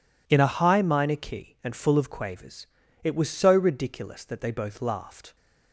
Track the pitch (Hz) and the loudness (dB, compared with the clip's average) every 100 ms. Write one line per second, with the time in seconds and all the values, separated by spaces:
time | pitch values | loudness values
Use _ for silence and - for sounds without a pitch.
0 | _ _ _ 143 139 - 175 202 185 147 | _ _ _ 4 4 2 4 4 2 0
1 | 147 147 - 113 - _ 123 - 147 147 | 0 -4 -8 -12 -14 _ -10 -2 2 2
2 | 135 - 104 92 - - - _ _ _ | 0 -10 -10 -12 -18 -20 -20 _ _ _
3 | 160 151 147 - 190 190 180 131 127 - | -6 -2 -4 2 4 6 2 -2 -8 -8
4 | 104 - - 117 117 113 104 101 120 101 | -14 -14 -14 -8 -6 -6 -8 -6 -6 -6
5 | - - - _ _ _ _ | -10 -20 -20 _ _ _ _